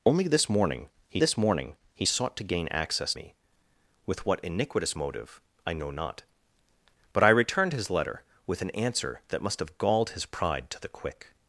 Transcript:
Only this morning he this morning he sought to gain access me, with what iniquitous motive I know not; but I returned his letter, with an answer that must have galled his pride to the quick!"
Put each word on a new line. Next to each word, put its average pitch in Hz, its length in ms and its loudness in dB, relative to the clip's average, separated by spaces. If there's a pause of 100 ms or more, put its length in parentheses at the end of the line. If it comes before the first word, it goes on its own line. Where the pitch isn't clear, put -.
Only 175 240 4
this 151 220 2
morning 87 400 0 (180)
he - 120 -4
this - 220 2
morning 98 380 0 (180)
he - 120 -4
sought - 320 -2
to 113 80 -10
gain 87 260 -2
access - 460 -4
me, - 240 -12 (720)
with - 200 -4
what 95 160 2
iniquitous 87 540 -2
motive 65 460 -8 (260)
I 85 80 -4
know 73 160 -6
not; 71 320 -8 (920)
but - 120 6
I 107 60 12
returned 120 420 4
his 117 180 -6
letter, 73 320 0 (240)
with 87 160 -2
an 92 100 -4
answer 107 580 -4
that - 120 -2
must 101 180 -4
have - 200 -8
galled 110 320 2
his - 140 -8
pride 73 440 -4
to - 100 -12
the - 80 -12
quick!" - 420 -10 (200)